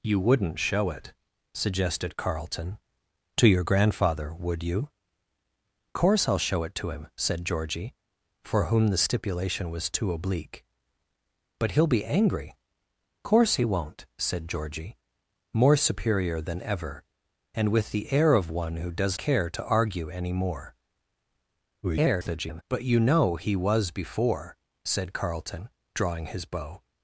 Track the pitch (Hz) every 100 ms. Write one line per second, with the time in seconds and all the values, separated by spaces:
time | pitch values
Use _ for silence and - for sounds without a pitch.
0 | 107 101 98 127 90 78 - 98 98 78
1 | - _ _ _ _ - 107 95 90 -
2 | 87 - 92 80 80 - 85 101 _ _
3 | _ _ _ - 113 90 85 98 104 -
4 | 90 78 76 82 87 85 85 90 147 _
5 | _ _ _ _ _ _ _ _ _ -
6 | 180 202 - 95 - 92 82 - 90 78
7 | 78 - - 87 85 85 78 82 107 _
8 | _ _ _ _ - 107 85 113 110 95
9 | - 117 101 90 95 - 85 82 - -
10 | 98 82 92 90 73 - _ _ _ _
11 | _ _ _ _ _ _ 113 113 160 117
12 | 104 151 214 90 71 - _ _ _ _
13 | _ _ - 220 226 - 120 92 76 -
14 | - - - 87 80 78 78 78 85 -
15 | _ _ _ _ _ 110 131 147 - 113
16 | 117 101 87 82 80 85 - 95 80 -
17 | _ _ _ _ _ - 107 110 - 107
18 | - 139 160 117 82 85 82 82 87 85
19 | 98 95 - 127 85 - - 113 113 90
20 | 78 90 90 92 92 82 - _ _ _
21 | _ _ _ _ _ _ _ _ 95 80
22 | 151 95 87 80 - 78 _ 123 127 117
23 | 113 165 107 85 107 98 95 110 95 -
24 | - - 120 82 - - _ _ - -
25 | 90 - 92 82 - 82 104 _ _ -
26 | 92 85 82 92 - 82 76 87 _ _